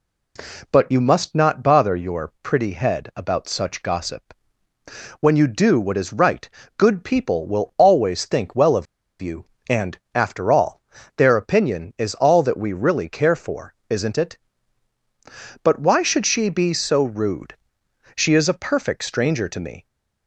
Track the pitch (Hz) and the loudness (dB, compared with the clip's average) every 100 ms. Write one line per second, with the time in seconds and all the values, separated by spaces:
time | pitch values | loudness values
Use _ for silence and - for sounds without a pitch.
0 | _ _ _ - - - - 139 - 131 | _ _ _ -20 -18 -20 2 2 4 0
1 | 123 175 - 156 156 127 139 151 104 90 | 2 2 0 0 0 0 2 4 2 -2
2 | 87 85 76 _ - 139 110 87 120 80 | -4 -6 -8 _ -4 -2 -2 -2 -2 -4
3 | - - 92 87 - - 87 - - 87 | -8 -10 -4 -4 -4 -6 -6 -6 -4 -4
4 | - - _ - _ _ _ _ - - | -6 -12 _ -20 _ _ _ _ -20 -20
5 | - - 151 151 147 104 220 139 98 98 | -20 -2 2 4 2 2 2 2 0 -4
6 | 92 107 170 87 - - - - 220 190 | -4 0 0 0 -12 -20 -18 2 2 2
7 | - 254 - 85 85 104 - - 185 170 | -2 -4 -2 -4 -2 -4 -4 4 6 6
8 | 101 90 - 147 95 120 156 113 80 _ | 2 -2 -4 -4 -2 2 2 2 -4 _
9 | _ _ 90 78 - _ - 120 92 - | _ _ -10 -10 -14 _ -4 -2 -2 -10
10 | _ 123 110 - 95 139 76 _ _ - | _ -2 -2 -2 2 2 2 _ _ -20
11 | - - 135 113 - 202 175 87 82 - | -18 2 4 4 2 0 0 -4 -8 -6
12 | 107 - 143 170 131 - 107 90 135 151 | -6 0 4 4 2 -2 -4 -2 -2 -2
13 | 85 - 151 165 - 82 85 _ _ 110 | -6 -2 0 0 -6 -10 -12 _ _ -4
14 | 110 127 175 - _ _ _ _ _ _ | -2 -4 -4 -8 _ _ _ _ _ _
15 | _ _ - - - - 165 - 151 277 | _ _ -20 -20 -20 -2 0 2 2 2
16 | 359 285 208 - 214 170 175 160 - 143 | 2 -2 -2 -2 -2 0 -2 -2 0 0
17 | 135 104 107 82 - - _ _ _ _ | 0 -2 -4 -4 -10 -20 _ _ _ _
18 | _ - - 156 151 175 - 285 - - | _ -4 2 4 2 -4 -2 -2 -2 -8
19 | - - 131 143 98 - 82 57 _ _ | -6 -2 -2 -2 -4 -6 -10 -12 _ _
20 | _ _ | _ _